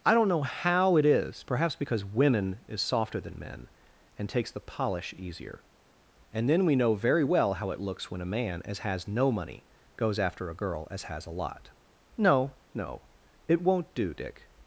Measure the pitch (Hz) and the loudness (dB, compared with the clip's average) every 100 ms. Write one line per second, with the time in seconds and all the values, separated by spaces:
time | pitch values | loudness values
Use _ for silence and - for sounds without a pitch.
0 | 156 233 208 170 135 - 175 180 190 170 | 6 4 4 2 0 -2 0 4 6 6
1 | 147 127 76 - - 123 160 - 143 113 | 6 4 2 -8 -4 -2 -2 -2 -2 -2
2 | 98 107 143 113 95 92 - 110 - 123 | 0 4 4 4 0 -4 -8 -6 -2 0
3 | 110 95 87 78 - - 62 _ _ _ | 0 -4 -8 -12 -12 -12 -16 _ _ _
4 | _ - 104 123 113 107 - - 127 87 | _ -8 -2 -2 -4 -8 -12 -4 -2 -2
5 | - - 92 85 53 - _ _ _ _ | -6 -10 -10 -10 -12 -14 _ _ _ _
6 | _ _ _ 110 120 170 180 135 120 104 | _ _ _ -2 2 4 4 4 4 4
7 | 117 165 139 170 110 90 98 80 98 92 | 2 2 2 2 2 0 -4 -4 -6 -6
8 | - 95 90 107 110 87 - 101 104 95 | -8 -6 -4 -2 -2 -6 -8 -6 -4 -4
9 | 95 107 135 107 73 - _ _ _ - | -4 0 0 0 -6 -12 _ _ _ -4
10 | 110 101 92 - 87 80 98 82 78 95 | -2 0 -2 -2 -10 -6 -4 -4 -6 -10
11 | - 78 80 85 82 - - - _ _ | -8 -10 -8 -6 -6 -8 -20 -20 _ _
12 | _ - 202 135 135 - _ 117 80 62 | _ 2 4 4 2 -8 _ -8 -6 -10
13 | - _ _ _ - 165 180 185 - - | -16 _ _ _ 0 2 4 0 -2 -4
14 | 95 71 65 - - - | -4 -4 -10 -12 -20 -20